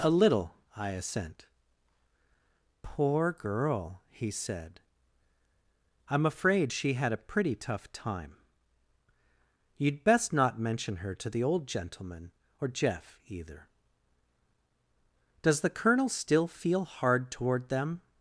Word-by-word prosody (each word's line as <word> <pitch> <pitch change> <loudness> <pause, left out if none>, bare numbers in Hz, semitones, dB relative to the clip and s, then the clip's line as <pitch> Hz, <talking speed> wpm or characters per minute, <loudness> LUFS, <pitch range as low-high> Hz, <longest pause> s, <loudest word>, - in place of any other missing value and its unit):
"A 160 - +6
little," 160 - +5 0.2
I 105 -1 -5
assent. 95 -2 -6 1.4
"Poor 155 +4 +1
girl!" 105 - -3
he 110 -3 -6
said. 90 -7 -7 1.3
"I'm 145 +2 +2
afraid 155 -1 +3
she 140 -2 0
had 125 -2 0
a 110 - -1
pretty - - -1
tough - - -7
time. - - -8 1.4
You'd 145 0 -1
best 235 -1 +6
not 130 -6 +3
mention 115 -3 -3
her 95 +1 -7
to 115 - -7
the 115 +2 -1
old 160 +2 +1
gentleman 90 -6 -9 0.3
or 140 - -1
Jeff 125 - -2
either." 80 -3 -13 1.7
"Does 155 -2 +4
the 185 - +2
Colonel 245 +3 +4
still 160 -2 +3
feel 175 +3 -1
hard 125 -4 +1
toward 125 +1 -2
them?" 155 +7 -2
130 Hz, 120 wpm, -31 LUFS, 100-155 Hz, 1.7 s, A